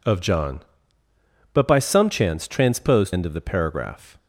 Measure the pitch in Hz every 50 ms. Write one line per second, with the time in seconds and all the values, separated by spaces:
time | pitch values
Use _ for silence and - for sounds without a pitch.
0 | _ 117 107 90 85 - 92 82 73 69 67 71 - _ _ _ _ _ _ _
1 | _ _ _ _ _ _ _ _ _ _ _ 151 135 - 151 139 131 - - 196
2 | 214 214 - - 110 87 80 80 - - - - 135 123 117 - - - 131 107
3 | 101 - - 92 87 85 76 80 - - - 92 82 80 78 71 58 50 - -
4 | - - - _ _